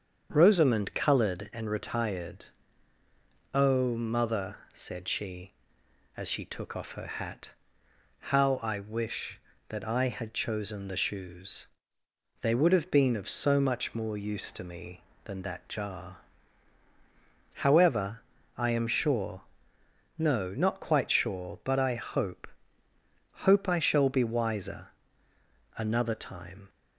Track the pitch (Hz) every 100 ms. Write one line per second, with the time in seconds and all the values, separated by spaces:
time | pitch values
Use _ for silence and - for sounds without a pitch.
0 | _ _ _ 147 185 180 143 110 98 -
1 | - 139 104 90 104 117 110 104 - 120
2 | 113 92 85 90 - _ _ _ _ _
3 | _ _ _ _ _ 139 139 131 127 117
4 | 113 120 117 110 95 98 - - - 90
5 | 95 - 98 90 90 _ _ _ _ _
6 | _ - 98 - - - 107 - 87 -
7 | 95 - 90 - - _ _ _ _ _
8 | _ _ - 139 135 131 113 104 101 113
9 | 113 - - - _ _ _ 107 107 120
10 | 131 - 110 - - 107 101 104 98 92
11 | - 101 90 87 92 - - _ _ _
12 | _ _ _ _ 117 117 165 180 143 147
13 | 131 113 95 - 147 143 139 123 - 117
14 | 110 107 101 104 - - 90 87 87 90
15 | _ _ - 95 92 87 - - 101 92
16 | 90 87 _ _ _ _ _ _ _ _
17 | - _ _ _ _ - 139 156 180 117
18 | 98 110 _ _ _ - 120 117 117 -
19 | 151 120 95 95 - _ _ _ _ _
20 | _ - 160 117 92 104 180 - - 151
21 | - - 117 92 90 92 - 135 131 117
22 | - - 101 - - - _ _ _ _
23 | _ _ _ - - 196 190 175 - 151
24 | 135 131 117 117 113 107 92 87 90 _
25 | _ _ _ _ _ _ _ - 107 117
26 | 113 110 - 92 90 90 98 _ _